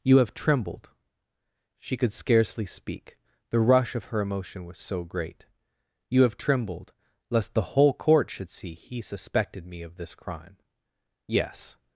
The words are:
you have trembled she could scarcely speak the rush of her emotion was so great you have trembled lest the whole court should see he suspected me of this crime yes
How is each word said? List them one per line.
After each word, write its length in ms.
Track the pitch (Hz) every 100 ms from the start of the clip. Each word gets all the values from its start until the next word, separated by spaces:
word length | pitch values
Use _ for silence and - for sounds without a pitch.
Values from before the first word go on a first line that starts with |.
you 140 | 131 131
have 160 | 120
trembled 560 | - - 139 92 - - _ _ _ _ _ _ _ _ _
she 200 | - 127
could 160 | 113
scarcely 520 | - - 113 110 -
speak 540 | 101 - - 87 - _ _ _ _
the 100 | 117
rush 360 | 113 127 127
of 100 | 120
her 160 | - 110
emotion 440 | 101 98 95 92
was 120 | 87 85
so 260 | - 92
great 420 | 85 92 82 - - _ _ _ _ _ _
you 120 | 127
have 140 | 127 -
trembled 560 | - 135 101 85 - _ _ _ _
lest 240 | 117 -
the 80 | 113
whole 320 | - - 143
court 360 | - - 156 -
should 200 | - 92
see 240 | - 90
he 280 | 82 - 123
suspected 640 | - 101 - 107 - 98
me 160 | 87 87
of 140 | 85
this 200 | 87 85
crime 420 | - - 85 95 - _ _ _ _ _ _ -
yes 480 | 110 - - - - _